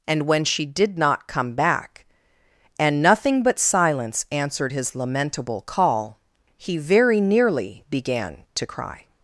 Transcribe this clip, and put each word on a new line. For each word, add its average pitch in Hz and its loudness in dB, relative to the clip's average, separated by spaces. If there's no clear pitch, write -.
And 151 -2
when 156 2
she 151 -4
did 185 0
not 147 0
come 123 -4
back, 147 -2
and 147 2
nothing 240 4
but 247 0
silence 147 0
answered 143 -4
his 131 -6
lamentable 127 -4
call, 113 0
he 175 -6
very 208 4
nearly 196 2
began 120 -4
to - -4
cry. - -12